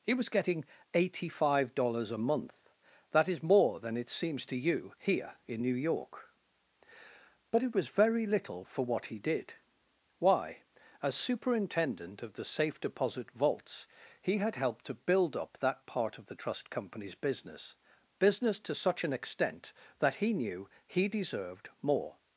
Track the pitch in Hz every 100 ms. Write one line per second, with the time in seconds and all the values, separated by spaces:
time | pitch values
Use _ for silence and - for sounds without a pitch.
0 | - 254 - 208 - 165 - - _ 175
1 | 180 - 175 - 147 143 127 - 123 117
2 | 107 110 120 147 - - - _ _ -
3 | _ 156 156 165 160 202 135 85 113 117
4 | 120 - 165 139 - 127 147 143 95 -
5 | - 180 - - - 113 123 127 156 117
6 | 64 - - _ _ _ _ _ - -
7 | - - - _ _ 233 247 214 135 -
8 | 226 233 214 208 - 90 - - 127 127
9 | - 107 147 - - - _ _ _ _
10 | _ _ 180 160 80 85 _ _ - -
11 | 143 - - 247 254 233 196 - 160 90
12 | 87 101 113 - - - 156 - 151 -
13 | 127 131 113 117 143 - - - - -
14 | - - - 202 214 196 135 113 - 117
15 | - 190 170 120 82 - 135 131 - 131
16 | 110 - 104 - - 110 - - 98 113
17 | 101 - 143 127 80 80 - - _ _
18 | _ _ 196 196 240 202 - 156 185 170
19 | 160 131 - - 156 80 - - - _
20 | 143 - 220 202 110 90 101 - _ 180
21 | 196 214 180 110 90 92 - _ 143 131
22 | 73 - _